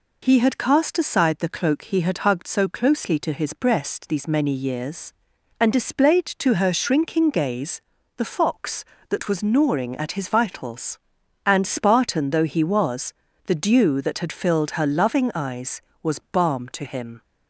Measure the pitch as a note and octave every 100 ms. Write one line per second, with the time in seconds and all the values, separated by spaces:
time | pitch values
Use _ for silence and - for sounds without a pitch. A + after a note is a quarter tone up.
0 | _ _ - C4 B3+ - A#3+ D4 E4 -
1 | D#4 G3+ D#3+ D#3+ E3 - E3 D3+ - F#3+
2 | E3+ F#3 G3+ F#3 - - G3 - B3+ D4+
3 | - D#3 - C#3+ D3+ - B3+ F#3+ - -
4 | - D3+ - D3+ D3 C3+ C3 B2 B2+ E3
5 | - _ _ _ _ _ A3 B3 - -
6 | C#4 F4+ - - C4+ F#3 F#3+ F3 - C#4
7 | E4 E4 D#4+ F#3+ C#3 B2 D3 - _ _
8 | _ - A#3 - B3+ - - - - _
9 | _ G3 - G3 G#3 B3 D4 D3 B2 B2+
10 | E3 G3 F#3 A3 A3+ - B2 A#2 - -
11 | _ _ _ _ - F#3+ F#3+ - G3+ A#3+
12 | B3 E3+ C#3 D#3 D#3+ E3+ D#3 G#3 D3+ B2
13 | - _ _ _ - E3 G3+ B3 F#3+ C#3
14 | D3 - E3 - F#3 E3 D3+ - D3+ D3
15 | G#3 C#4+ B3 E3 C3+ B2 B2+ - _ _
16 | D#3+ D3 _ F#3 E3+ C3+ B2 - C#3+ C3
17 | A#2 A#2 _ _